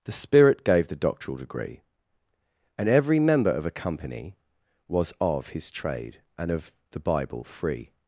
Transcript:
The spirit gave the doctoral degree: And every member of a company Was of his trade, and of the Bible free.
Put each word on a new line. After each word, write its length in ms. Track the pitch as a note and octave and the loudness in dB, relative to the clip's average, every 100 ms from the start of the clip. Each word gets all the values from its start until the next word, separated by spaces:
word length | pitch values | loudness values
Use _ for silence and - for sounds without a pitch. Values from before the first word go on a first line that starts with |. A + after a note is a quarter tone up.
The 60 | - | -6
spirit 520 | - - C#3+ C#3 - | -8 4 6 6 4
gave 260 | - F2 D#2 | 4 2 2
the 80 | |
doctoral 420 | D2 D#2+ - - C2+ | -2 -4 -4 -10 -10
degree: 440 | B1+ A#1+ G#1 A#1 _ _ _ _ _ _ _ _ _ - | -10 -10 -10 -12 _ _ _ _ _ _ _ _ _ -4
And 100 | G#2 | 2
every 320 | C3 C#3+ D#3 | 2 4 2
member 320 | D#3 D3+ G2 | 4 4 2
of 140 | C2+ | 0
a 60 | D#2+ | -4
company 680 | - F#2 D#2 C#2+ A#1 - - _ _ _ _ - | -6 -6 -6 -8 -10 -14 -18 _ _ _ _ -4
Was 260 | F2 E2+ - | -2 -2 -2
of 280 | F#2 D2 - | -2 -2 -6
his 220 | - - | -10 -10
trade, 500 | - D#2+ B1 A#1 - _ - | -8 -6 -6 -10 -16 _ -8
and 140 | E2+ | -4
of 220 | E2 - _ _ | -4 -6 _ _
the 100 | D#2 | -6
Bible 420 | F2 D#2 C2 A#1+ | -2 -2 -2 -10
free. 480 | B1 - D#2+ B1+ A1 _ | -12 -6 -4 -4 -10 _